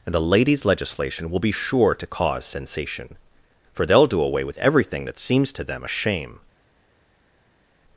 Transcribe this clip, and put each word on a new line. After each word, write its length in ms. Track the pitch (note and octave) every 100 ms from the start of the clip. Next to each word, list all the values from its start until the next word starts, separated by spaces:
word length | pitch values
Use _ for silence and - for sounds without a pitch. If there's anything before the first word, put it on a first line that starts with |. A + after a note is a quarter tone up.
And 100 | -
the 60 | E2
Ladies' 440 | E2 G2+ B2+ C#3+
legislation 640 | G2+ F2+ C#2 - C2+ - E2
will 100 | F2+
be 120 | G#2
sure 420 | - - C3 G2+
to 140 | D2 -
cause 360 | - E2 C2
sensation, 720 | - - C2+ - C#2 - - - _ _ _ _ _
For 120 | -
they'll 220 | E2 G#2+ C#3+
do 140 | F#2+
away 220 | C#2 C#2
with 140 | C2+ -
everything 480 | C3 D3+ - C#2+
that 140 | C2 -
seems 340 | - B2+ C#3
to 100 | -
them 200 | C#2+ C2
a 60 | B1+
shame! 520 | - A2 F#2 D#2+ - _ _ _ _ _ _ _ _ _ _ _ _ _ _ _